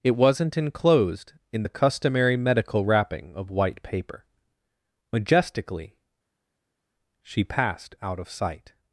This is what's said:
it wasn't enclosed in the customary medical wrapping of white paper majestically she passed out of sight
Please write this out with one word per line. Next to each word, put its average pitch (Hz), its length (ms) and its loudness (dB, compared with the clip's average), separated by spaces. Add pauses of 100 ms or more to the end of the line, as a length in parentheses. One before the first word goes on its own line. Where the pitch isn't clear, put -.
it 127 80 4
wasn't 135 460 2
enclosed 151 760 0 (180)
in 110 120 -4
the 104 80 -4
customary 127 680 0
medical 117 480 0
wrapping 104 500 0
of 95 160 -10
white 95 320 -2
paper - 420 -10 (880)
majestically 107 840 -2 (1300)
she - 220 -4
passed - 580 -4
out 92 180 -8
of 92 100 -14
sight - 440 -8 (200)